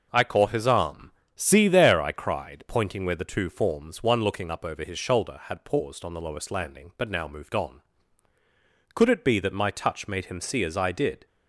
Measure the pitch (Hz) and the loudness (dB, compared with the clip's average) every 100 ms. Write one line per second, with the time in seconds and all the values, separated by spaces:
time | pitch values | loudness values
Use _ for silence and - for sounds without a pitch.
0 | _ 120 123 107 101 113 117 117 78 - | _ 0 2 4 4 2 2 2 2 -4
1 | - _ _ - - 208 208 180 147 87 | -20 _ _ -6 4 6 6 8 8 6
2 | 73 - - 76 69 76 - 120 101 101 | 2 -4 -4 -4 -6 -18 -4 -2 -2 -4
3 | 92 85 90 - 90 - 104 73 78 - | -4 -4 -4 -4 -4 -2 -2 -2 -10 -4
4 | 110 120 104 - 87 82 85 78 78 - | 2 2 0 -4 -8 -8 -8 -10 -10 -8
5 | - 123 92 69 - 87 - 147 101 - | 0 0 0 -12 -12 -12 -4 -4 -4 -12
6 | 87 82 82 76 - 98 80 67 76 - | -12 -8 -8 -10 -8 -6 -8 -12 -20 -10
7 | 120 90 78 73 71 110 73 62 _ _ | -6 -6 -6 -12 -6 -4 -4 -12 _ _
8 | _ _ _ _ _ _ _ _ _ - | _ _ _ _ _ _ _ _ _ 2
9 | 233 220 - 104 95 98 101 - - - | 4 4 2 0 0 0 -2 0 -4 -4
10 | - 95 - 90 - 135 85 90 92 90 | -6 -6 -6 -10 -6 -4 -2 -2 -2 0
11 | 135 67 _ _ | -2 -4 _ _